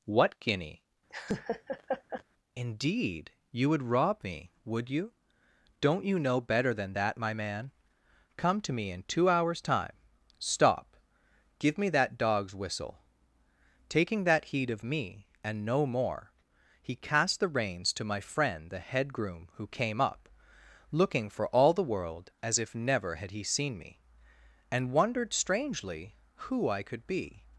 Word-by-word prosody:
"What 105 +2 +4
guinea, 90 -10 -2 1.7
indeed! 120 - -2 0.2
You 130 +5 +2
would 160 -4 +2
rob 125 - +2
me, 85 -1 -9
would 115 +3 -4
you? 175 - -3 0.7
Don't 150 +7 +3
you 195 -1 +2
know 130 -5 +2
better 120 +2 +2
than 100 -3 -5
that, 100 +3 0
my 110 -1 -2
man? 105 +5 -5 0.6
Come 180 +5 +2
to 150 - -4
me 105 -5 -3
in 90 +1 -9
two 175 - +4
hours' 170 -1 +3
time. - - 0 0.4
Stop, - - +3 0.6
give 150 +3 +3
me 205 0 +1
that 130 -6 +3
dog's 105 -3 +1
whistle!" 95 -3 -6 0.9
Taking 185 +6 +3
that 160 -3 +5
heed 130 -4 -1
of 110 -1 -5
me, 115 -5 -5 0.2
and 105 0 -4
no 135 +7 +2
more, 125 0 -2 0.5
he 125 - -6
cast 150 +7 +3
the 205 - +3
reins 100 - 0
to - - -5
my 105 -1 -2
friend 95 - -1
the 95 - -7
head 130 +9 -2
groom, 90 -7 -6
who 105 -2 -10
came 110 -1 -2
up, - - 0 0.6
looking 150 - +2
for - - -3
all 140 +6 +8
the 200 - +1
world 85 - -5
as 115 0 +4
if 115 0 -5
never 115 -8 0
had 100 0 -9
he 105 0 -8
seen 135 +3 0
me, 80 - -17 0.7
and 125 +1 0
wondered 235 - +3
strangely 130 - -1 0.3
who 255 -2 0
I 100 -1 -1
could 115 +2 -10
be. - - -5
120 Hz, 150 wpm, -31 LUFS, 100-150 Hz, 1.7 s, all